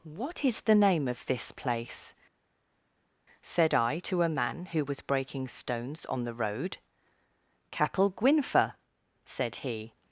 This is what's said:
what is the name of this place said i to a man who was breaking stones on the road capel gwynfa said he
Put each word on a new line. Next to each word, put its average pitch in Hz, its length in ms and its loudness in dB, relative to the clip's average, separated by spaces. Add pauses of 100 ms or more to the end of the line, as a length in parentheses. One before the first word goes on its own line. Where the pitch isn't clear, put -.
what 170 400 -6
is 254 180 2
the 214 140 4
name 185 320 4
of 123 200 -4
this - 240 0
place - 640 -4 (1300)
said - 320 2
i 131 280 2
to 175 260 0
a 165 60 2
man 139 360 -2
who 156 180 0
was 139 180 -4
breaking 135 460 -2
stones 123 580 -4
on 123 180 -2
the 120 100 -4
road 117 440 -2 (920)
capel 185 400 2
gwynfa 214 640 2 (500)
said - 340 -4
he 113 360 -6 (180)